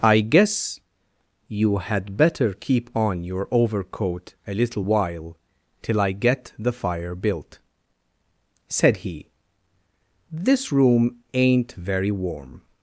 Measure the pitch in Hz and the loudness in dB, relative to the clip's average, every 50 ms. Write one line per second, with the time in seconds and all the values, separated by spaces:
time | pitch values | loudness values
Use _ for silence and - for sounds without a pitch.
0 | - 110 110 110 107 110 127 175 214 208 - - - - - - _ _ _ _ | 4 4 4 4 2 4 4 4 4 4 0 -4 -6 -8 -10 -12 _ _ _ _
1 | _ _ _ _ _ _ _ _ _ _ 107 104 107 107 101 98 - - 110 98 | _ _ _ _ _ _ _ _ _ _ -2 0 2 2 2 0 -2 -2 -4 -4
2 | 95 104 98 110 151 170 165 - 135 104 95 _ - - 131 120 - - - 113 | -4 -6 0 2 2 2 2 0 -2 -2 -2 _ -2 0 0 0 0 -2 -2 0
3 | 110 107 92 90 87 90 92 92 98 - 131 120 120 107 107 101 90 _ - - | 0 0 0 -2 -4 -4 -4 -4 -4 0 2 2 2 2 0 -4 -4 _ -6 -4
4 | 110 92 87 87 _ - _ _ _ 110 98 101 120 113 - 104 95 98 107 107 | -4 -4 -4 -6 _ -16 _ _ _ -6 -2 -2 -2 -2 -2 -6 -2 0 0 0
5 | 95 87 85 82 80 85 82 _ _ _ _ _ _ _ _ _ - - 110 107 | 0 -2 -6 -10 -12 -14 -16 _ _ _ _ _ _ _ _ _ -6 -2 0 0
6 | 101 98 98 101 110 120 135 - _ - _ - 110 123 117 - - 90 87 85 | 0 0 -2 0 0 0 0 0 _ -20 _ -4 -4 -4 -4 -2 -4 -4 -4 -4
7 | 85 87 90 92 101 107 92 78 73 _ - _ _ _ _ _ _ _ _ _ | -6 -8 -8 -2 -2 -2 -2 -2 -8 _ -20 _ _ _ _ _ _ _ _ _
8 | _ _ _ _ _ _ _ _ _ _ _ _ _ _ - - - 143 110 - | _ _ _ _ _ _ _ _ _ _ _ _ _ _ -2 2 2 2 2 2
9 | - 95 85 73 - _ _ _ _ _ _ _ _ _ _ _ _ _ _ _ | -6 -8 -10 -10 -14 _ _ _ _ _ _ _ _ _ _ _ _ _ _ _
10 | _ _ _ _ _ _ 160 160 180 247 277 262 - - 143 139 135 127 120 117 | _ _ _ _ _ _ -10 -4 2 2 2 2 0 0 2 4 6 6 6 4
11 | 117 120 - - _ _ - 127 127 127 127 127 120 - - 90 85 95 95 95 | 4 2 0 -6 _ _ 0 2 4 4 4 2 2 -2 -10 -8 -4 -2 0 0
12 | 95 104 104 95 92 90 80 71 69 65 - 87 _ _ _ _ | 0 0 0 -2 -2 -4 -4 -6 -10 -14 -18 -20 _ _ _ _